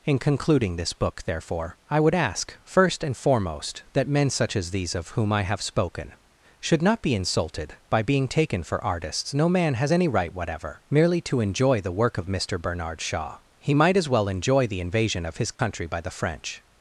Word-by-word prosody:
In 145 -3 +2
concluding 135 - +2
this 85 -1 -2
book, - - -3
therefore, 85 0 -5
I 150 - +2
would 160 +3 +5
ask, 175 -3 -1
first 185 -2 +3
and 135 - -2
foremost, 100 - -1
that 135 0 +1
men 145 -1 +3
such 120 -2 0
as 90 -5 -2
these 90 -3 -3
of 85 -3 -6
whom 110 -4 -1
I 105 -1 +2
have 95 - -3
spoken - - -3 0.4
should 165 - +2
not 220 +6 +3
be 160 - +1
insulted 95 -4 -2 0.2
by 110 - +3
being 135 +4 +2
taken 125 - 0
for - - -4
artists. - - -3
No 155 +4 +3
man 175 -6 +3
has 145 +7 0
any 175 +1 +4
right 90 - 0
whatever 85 -3 -8
merely 170 +4 +4
to 135 -4 0
enjoy 115 +4 +2
the 95 - -5
work 115 +5 +1
of - - -6
Mister 95 0 -2
Bernard 85 -2 -6
Shaw; - - -4 0.2
he 145 - -1
might 160 +7 +6
as 190 -6 +3
well 110 -6 +2
enjoy 125 +8 +2
the 95 -5 -5
invasion 95 -1 0
of 80 - -8
his - - -2
country - - -4
by - - -5
the - - -8
French. - - -6
120 Hz, 205 wpm, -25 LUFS, 95-150 Hz, 0.4 s, might